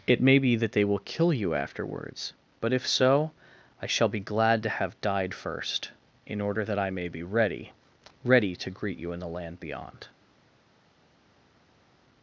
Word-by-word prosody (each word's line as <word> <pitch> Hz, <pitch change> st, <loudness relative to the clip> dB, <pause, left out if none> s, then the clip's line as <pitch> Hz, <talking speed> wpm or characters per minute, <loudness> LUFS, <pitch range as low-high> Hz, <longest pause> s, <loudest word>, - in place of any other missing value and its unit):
It 125 Hz, -, +5 dB
may 135 Hz, +2 st, +8 dB
be 130 Hz, -3 st, +4 dB
that 115 Hz, -2 st, -1 dB
they 105 Hz, -, +4 dB
will 100 Hz, -1 st, +1 dB
kill 170 Hz, +11 st, +1 dB
you 105 Hz, -, 0 dB
afterwards, -, -, -5 dB, 0.3 s
but 115 Hz, +2 st, 0 dB
if 130 Hz, 0 st, 0 dB
so, 140 Hz, +4 st, +4 dB, 0.5 s
I -, -, -4 dB
shall -, -, +3 dB
be 110 Hz, -, -3 dB
glad 110 Hz, +2 st, +2 dB
to 110 Hz, -, 0 dB
have 95 Hz, -3 st, -3 dB
died 95 Hz, -2 st, -1 dB
first -, -, -4 dB, 0.4 s
in 105 Hz, -1 st, -5 dB
order 100 Hz, +1 st, -1 dB
that 105 Hz, -1 st, -2 dB
I 100 Hz, -1 st, 0 dB
may 90 Hz, -2 st, -4 dB
be 85 Hz, -1 st, -9 dB
ready 105 Hz, +3 st, -1 dB, 0.5 s
ready 120 Hz, -7 st, +5 dB
to -, -, -6 dB
greet 95 Hz, 0 st, -6 dB
you 85 Hz, +1 st, -6 dB
in 85 Hz, -, -8 dB
the 90 Hz, -, -8 dB
land 85 Hz, 0 st, -9 dB
beyond. -, -, -11 dB
105 Hz, 170 wpm, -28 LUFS, 95-115 Hz, 0.5 s, may